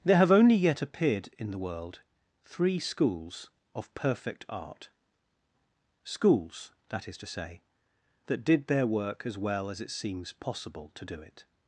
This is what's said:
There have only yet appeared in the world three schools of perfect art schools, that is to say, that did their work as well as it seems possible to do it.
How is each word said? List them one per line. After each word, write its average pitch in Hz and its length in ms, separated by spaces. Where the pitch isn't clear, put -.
There 180 140
have 180 140
only 226 240
yet 175 260
appeared 117 560
in 107 140
the 95 80
world 87 420
three 185 340
schools 85 720
of - 200
perfect - 540
art 82 400
schools, - 680
that - 180
is 92 120
to - 80
say, 87 340
that 117 180
did 156 220
their 139 200
work 104 380
as 110 120
well 101 340
as 95 100
it - 100
seems 92 420
possible - 600
to - 100
do 87 180
it. - 240